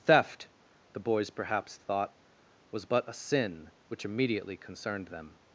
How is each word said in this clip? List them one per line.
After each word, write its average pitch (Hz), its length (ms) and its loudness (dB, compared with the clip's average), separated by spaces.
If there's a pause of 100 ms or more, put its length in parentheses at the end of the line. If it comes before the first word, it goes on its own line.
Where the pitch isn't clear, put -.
Theft, - 460 4 (440)
the - 60 -8
boys 107 300 2
perhaps 104 480 -4
thought, 101 380 -2 (560)
was 107 140 -6
but 123 260 0
a - 40 -12
sin 90 580 -2 (180)
which - 160 -8
immediately 104 540 -2
concerned 98 500 -8
them. 82 300 -14 (180)